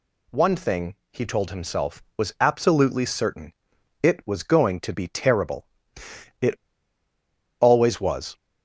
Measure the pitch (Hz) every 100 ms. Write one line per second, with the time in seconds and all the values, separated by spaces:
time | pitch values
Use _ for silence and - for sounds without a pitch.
0 | _ _ _ 120 180 185 - 90 87 -
1 | _ - 120 110 98 95 82 90 73 -
2 | _ - 107 - 135 - 190 156 135 127
3 | 123 - 110 - 80 _ _ _ _ _
4 | 156 175 - 101 - 165 113 92 - 92
5 | 90 - 131 110 85 - _ _ _ -
6 | - - - _ 123 - _ _ _ _
7 | _ _ _ _ _ _ 123 120 120 107
8 | 90 69 - - _ _